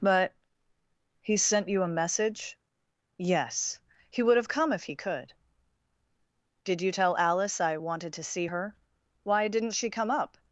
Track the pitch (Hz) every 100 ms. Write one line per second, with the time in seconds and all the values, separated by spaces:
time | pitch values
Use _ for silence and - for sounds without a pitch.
0 | 196 185 185 _ _ _ _ _ _ _
1 | _ _ - 214 - 208 180 196 180 165
2 | 170 - 214 220 - - _ _ _ _
3 | _ - 180 170 120 - - - _ _
4 | _ - 233 240 233 285 320 196 - 143
5 | 196 147 - _ _ _ _ _ _ _
6 | _ _ _ _ _ _ - 175 185 185
7 | 185 175 170 180 202 - 165 156 160 165
8 | 170 156 156 185 170 175 202 - _ _
9 | _ _ 202 208 214 220 226 208 233 226
10 | 220 269 143 _ _